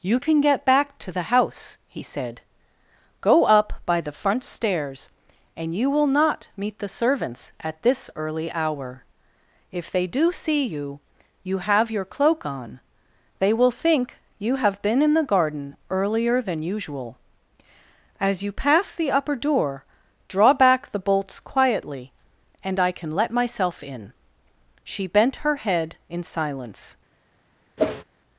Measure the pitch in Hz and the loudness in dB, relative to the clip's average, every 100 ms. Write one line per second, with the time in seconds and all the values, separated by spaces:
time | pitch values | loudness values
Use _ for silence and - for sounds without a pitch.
0 | 180 247 311 311 294 285 - 262 285 _ | 0 0 2 4 4 2 4 2 2 _
1 | - 175 165 247 190 - - - _ - | -6 -6 2 2 2 -4 -14 -16 _ -12
2 | - - 123 120 _ _ _ _ _ _ | -8 -6 -6 -8 _ _ _ _ _ _
3 | _ _ 190 311 247 214 214 - - 170 | _ _ 4 6 6 4 2 -4 -2 -2
4 | 151 - 196 240 - - 214 175 143 135 | -2 -4 -2 -2 -6 -4 -2 -2 -4 -8
5 | - _ _ _ _ - 165 175 269 294 | -18 _ _ _ _ -8 -6 -2 0 2
6 | 294 277 311 - - - 202 - 202 - | 2 2 2 -2 -12 -8 -8 -6 -8 -2
7 | 240 269 147 120 - _ 160 - 233 262 | 0 0 -4 -8 -16 _ -10 0 0 0
8 | - - 156 156 165 165 156 147 127 131 | -6 -6 -4 -4 -6 -4 -4 -4 -8 -12
9 | _ _ _ _ _ _ _ 180 - 185 | _ _ _ _ _ _ _ -10 -4 -2
10 | 180 247 339 349 - 294 262 151 143 143 | -2 0 0 0 -2 0 0 -4 -6 -8
11 | _ _ _ _ 185 190 190 208 226 214 | _ _ _ _ -4 -4 2 2 2 -2
12 | 190 - 285 320 151 139 120 127 _ _ | -6 2 2 2 -4 -6 -10 -14 _ _
13 | _ _ _ _ 196 226 247 - 330 302 | _ _ _ _ 0 4 2 2 2 2
14 | 247 - _ _ 208 262 233 190 202 247 | 0 -8 _ _ -2 2 0 0 0 2
15 | 302 311 294 196 156 147 139 - _ 190 | 4 2 2 2 2 -2 -10 -14 _ -2
16 | 202 220 233 247 202 160 160 208 185 143 | 0 0 0 0 -2 -4 -4 -4 -6 -8
17 | 120 127 _ _ _ _ _ _ _ _ | -8 -12 _ _ _ _ _ _ _ _
18 | _ _ 196 190 202 196 277 311 403 - | _ _ -2 0 -4 -2 2 2 2 -4
19 | 311 269 285 262 285 277 147 139 _ _ | 0 0 0 -2 0 2 0 -4 _ _
20 | _ _ _ 190 226 269 254 254 - 202 | _ _ _ 4 6 6 4 4 -2 -4
21 | 196 196 196 - - 269 262 208 151 139 | 2 0 0 -12 -4 0 2 2 -4 -10
22 | 127 _ _ _ _ _ 190 190 185 180 | -12 _ _ _ _ _ -4 0 0 0
23 | 160 160 180 240 247 - 180 - 139 127 | -4 -2 -2 -2 -4 -2 -2 -2 -12 -12
24 | 104 _ _ _ _ _ _ _ - - | -14 _ _ _ _ _ _ _ -12 -8
25 | 190 208 247 - 302 285 214 175 160 - | 2 4 4 2 -2 -2 0 0 -2 -10
26 | _ 170 170 170 151 139 120 98 - - | _ -8 -6 -4 -4 -4 -10 -14 -18 -20
27 | _ _ _ _ _ _ _ - - - | _ _ _ _ _ _ _ -2 -2 -2
28 | - _ _ | -14 _ _